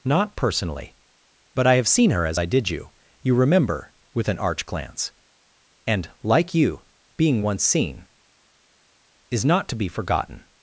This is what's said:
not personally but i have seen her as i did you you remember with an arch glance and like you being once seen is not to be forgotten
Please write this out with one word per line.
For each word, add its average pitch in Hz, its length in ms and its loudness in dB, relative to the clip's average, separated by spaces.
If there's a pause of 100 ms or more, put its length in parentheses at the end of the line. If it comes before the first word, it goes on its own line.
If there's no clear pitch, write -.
not 165 320 -2
personally 87 600 -4 (580)
but 127 140 2
i 127 80 8
have 127 120 2
seen 240 220 4
her 90 160 0
as 82 140 -2
i 87 80 0
did 110 260 0
you - 220 -8 (280)
you 127 140 0
remember 127 600 2 (200)
with 113 140 0
an 95 100 -2
arch 87 300 -4
glance - 440 -8 (760)
and 98 200 -2 (140)
like 143 320 2
you 123 300 0 (320)
being 147 260 2
once 104 220 -2
seen 87 440 -2 (1200)
is 110 160 -2
not 165 260 2
to 120 60 -4
be 107 120 -2
forgotten 82 560 -4 (180)